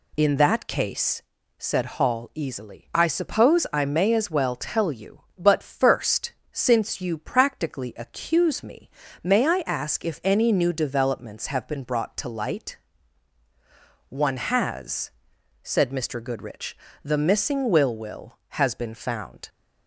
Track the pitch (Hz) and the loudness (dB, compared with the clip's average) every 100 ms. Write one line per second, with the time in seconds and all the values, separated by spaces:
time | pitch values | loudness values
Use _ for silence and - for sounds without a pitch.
0 | _ - 151 139 147 220 - - 104 - | _ 0 2 4 4 4 -2 -4 -4 -2
1 | - - _ _ _ _ - 139 120 - | -4 -4 _ _ _ _ -2 -2 -2 0
2 | 135 117 120 - 139 120 107 92 _ 165 | 0 0 -6 -6 -6 -6 -12 -16 _ 0
3 | 170 - - - 247 339 - 147 143 147 | 0 0 -4 4 6 6 2 -2 0 2
4 | 202 226 214 160 131 123 - 226 196 117 | 2 2 0 0 0 -2 -2 0 0 -2
5 | 107 - _ - 180 190 - - 247 - | -10 -16 _ 2 4 4 -2 2 4 4
6 | - - - _ _ - - 233 202 - | 0 -2 -4 _ _ -4 4 4 2 -6
7 | 180 160 - 254 277 _ - - 127 - | -4 -4 0 2 2 _ -6 -4 -8 -8
8 | 120 - - 330 339 - 107 - - - | -12 -12 0 2 2 0 -10 -14 -18 -20
9 | - - 180 202 285 370 - 147 147 - | -20 -8 2 4 4 0 -2 -4 -4 -4
10 | 165 - 190 202 233 196 175 160 147 135 | -6 -2 0 2 4 4 2 0 0 2
11 | 135 131 123 107 - 139 - 139 123 120 | 2 0 -6 -12 -4 -4 -4 -10 -4 -4
12 | - - 135 113 110 196 - - _ _ | -4 -8 -8 -4 -4 -4 -8 -18 _ _
13 | _ _ _ _ _ _ _ _ _ _ | _ _ _ _ _ _ _ _ _ _
14 | _ 135 143 131 - 247 147 65 62 - | _ -2 -2 0 -2 -2 -2 -6 -10 -10
15 | - _ _ _ _ _ - - 131 135 | -10 _ _ _ _ _ -4 0 0 0
16 | - 123 120 113 101 - - - - - | -6 -8 -6 -8 -8 -12 -14 -14 -20 -18
17 | 139 147 151 208 - 277 262 170 135 110 | -2 2 4 2 2 -2 2 4 4 -2
18 | 107 95 113 _ _ - 135 - 117 110 | -8 -10 -14 _ _ 0 0 0 -8 -6
19 | - 113 73 - - _ _ _ | -6 -6 -8 -14 -20 _ _ _